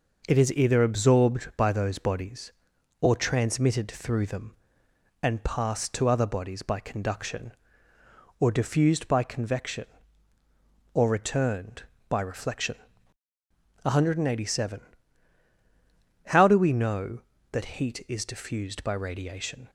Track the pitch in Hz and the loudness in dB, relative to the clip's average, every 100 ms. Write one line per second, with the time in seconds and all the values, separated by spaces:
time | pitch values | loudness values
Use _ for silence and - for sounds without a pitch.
0 | _ _ - 135 131 143 127 123 117 107 | _ _ 2 4 4 4 4 4 4 4
1 | 120 127 123 123 - - 107 104 101 95 | 6 6 6 2 -8 0 0 2 -2 -2
2 | - 92 95 123 - _ _ _ _ _ | -2 -2 -6 -12 -18 _ _ _ _ _
3 | 127 117 - 131 117 117 127 120 104 - | 2 2 2 0 0 2 2 0 -6 -10
4 | - 113 104 98 110 _ _ _ _ _ | -2 -2 -2 -4 -12 _ _ _ _ _
5 | _ _ 131 113 - - 110 107 - - | _ _ -2 -2 -4 -2 -2 -2 -6 0
6 | 127 120 110 95 90 95 - 101 - 107 | 2 2 0 -2 -6 -10 -6 -6 -6 -6
7 | 104 104 - 113 120 _ _ _ _ _ | -4 -6 -8 -10 -12 _ _ _ _ _
8 | _ - _ _ 127 113 113 156 151 156 | _ -20 _ _ 0 2 0 2 4 2
9 | - 131 123 - 117 127 - - - _ | 0 0 0 -6 -4 -4 -4 -12 -12 _
10 | _ _ _ _ _ _ _ _ _ - | _ _ _ _ _ _ _ _ _ 0
11 | 113 110 - 135 131 98 104 - - _ | 2 0 -2 -2 -2 -2 -8 -18 -20 _
12 | _ 110 95 - - - - - _ _ | _ -4 -4 -6 -8 -6 -8 -8 _ _
13 | _ _ _ _ _ _ _ _ 139 139 | _ _ _ _ _ _ _ _ 0 2
14 | 160 160 147 117 107 - 104 101 - _ | 2 0 -2 -2 -4 -4 -4 -8 -16 _
15 | _ _ _ _ _ _ _ _ _ _ | _ _ _ _ _ _ _ _ _ _
16 | _ _ - 160 190 202 180 123 113 101 | _ _ 2 6 8 8 6 2 0 -2
17 | 101 113 _ _ _ 117 - - 131 - | -6 -10 _ _ _ -8 -8 -6 -6 -6
18 | - 117 - - - 113 95 101 113 101 | -10 -8 -8 -12 -8 -6 -6 -8 -6 -6
19 | 95 90 92 95 - 131 127 | -6 -8 -10 -10 -12 -12 -18